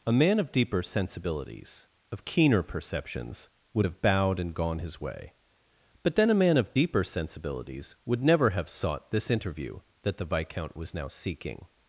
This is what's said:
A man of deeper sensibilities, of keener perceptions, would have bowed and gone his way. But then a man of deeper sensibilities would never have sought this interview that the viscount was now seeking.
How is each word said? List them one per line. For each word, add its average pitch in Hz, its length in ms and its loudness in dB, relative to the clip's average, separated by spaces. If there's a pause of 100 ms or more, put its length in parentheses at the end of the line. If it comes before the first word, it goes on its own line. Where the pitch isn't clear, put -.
A 117 40 2
man 165 280 4
of 165 120 -4
deeper 117 300 2
sensibilities, 87 1040 -4 (240)
of - 140 -14
keener 135 380 4
perceptions, - 880 -6 (220)
would 107 140 2
have 87 180 -2
bowed 95 380 2
and 87 160 -4
gone 82 240 -2
his 85 240 -8
way. 50 320 -10 (680)
But 165 120 -2
then 220 140 4
a 220 60 4
man 180 240 6
of - 160 0
deeper 101 320 2
sensibilities 69 920 -6 (100)
would 120 160 0
never 143 300 4
have 90 180 -2
sought - 440 -4
this 107 180 0
interview 76 500 -4 (220)
that 101 140 -2
the 92 80 -6
viscount 82 500 -4
was 82 200 -10
now 76 120 -6
seeking. 73 600 -8 (220)